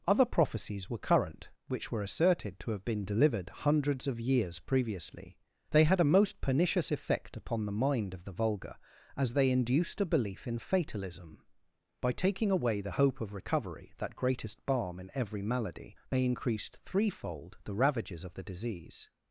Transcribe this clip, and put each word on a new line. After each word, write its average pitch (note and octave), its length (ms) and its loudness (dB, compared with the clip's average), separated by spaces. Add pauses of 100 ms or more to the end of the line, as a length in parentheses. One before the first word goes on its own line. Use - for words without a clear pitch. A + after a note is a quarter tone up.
Other G#3+ 180 4
prophecies G#2+ 640 0
were A#2 180 -6
current, G#2 420 2 (180)
which B2 240 -4
were A2 100 -2
asserted C3+ 580 0
to A#2 120 -4
have G2+ 140 -4
been G#2+ 180 0
delivered G#2+ 460 2
hundreds C#3+ 580 0
of A#2 120 -4
years A#2 380 0
previously. A2 840 -4 (320)
They D#3 120 6
had F3+ 160 4
a D#3 160 6
most G3+ 260 4
pernicious D3+ 480 2
effect - 460 -2
upon A2 300 -4
the G#2 140 -4
mind A#2 340 0
of F2+ 100 -10
the G2 80 -8
vulgar, G#2+ 460 -2 (380)
as B2 180 0
they C3+ 160 4
induced B2+ 500 2
a G3 60 2
belief A#2+ 420 0
in A#2 100 -2
fatalism. F#2+ 880 -4 (560)
By B2 120 0
taking G3 360 2
away A#2+ 300 2
the F#2+ 180 -4
hope C#3 220 4
of G2+ 140 -4
recovery G2 640 -4
that - 180 -4
greatest - 500 -2
balm F#2+ 340 0
in F#2 140 -10
every G#2 280 -2
malady G#2+ 560 -4 (120)
they C3 140 2
increased A#2+ 540 0
threefold F2+ 880 -4
the G2+ 100 -6
ravages A2 480 0
of F2+ 140 -10
the F#2+ 80 -8
disease. F2+ 680 -8 (220)